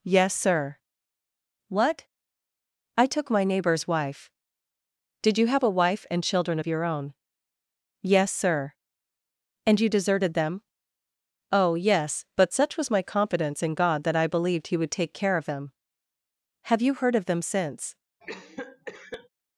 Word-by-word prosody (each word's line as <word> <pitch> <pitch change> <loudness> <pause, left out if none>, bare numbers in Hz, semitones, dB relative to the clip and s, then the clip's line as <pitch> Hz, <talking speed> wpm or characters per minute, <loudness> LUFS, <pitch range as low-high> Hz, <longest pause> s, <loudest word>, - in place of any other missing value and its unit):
"Yes 190 -1 +4
Sir." 150 -8 0 0.9
"What?" 230 +12 0 0.9
"I 240 - +7
took 285 +1 -3
my 205 -4 +3
neighbor's 180 -4 0
wife." 150 -5 -3 0.9
"Did 215 -1 +3
you 230 - +5
have 275 +4 +1
a 225 -6 +2
wife 180 +3 +1
and 175 0 -2
children 175 -4 0
of 155 - -4
your 165 +1 -2
own?" 145 -4 -5 0.9
"Yes, 195 0 +3
Sir." 150 -6 -1 0.9
"And 215 -1 +6
you 225 0 +2
deserted 195 -4 +1
them?" 165 +4 -2 0.9
"Oh, 185 -4 +4
yes; 170 -4 +1
but 185 -2 +4
such 295 +4 +1
was 295 -5 -2
my 200 -3 +2
confidence 175 -7 -2
in 160 -1 -1
God 160 -3 +1
that 160 -1 0
I 160 0 +3
believed 170 0 -1
he 175 - -1
would 165 -2 -3
take 170 -4 -3
care 195 -2 0
of 160 - -3
them." 140 -2 -8 0.9
"Have 230 -1 +1
you 275 +3 +3
heard 250 -2 +1
of 205 -6 -1
them 170 -2 -1
since?" 165 - -4
180 Hz, 145 wpm, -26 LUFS, 160-205 Hz, 0.9 s, I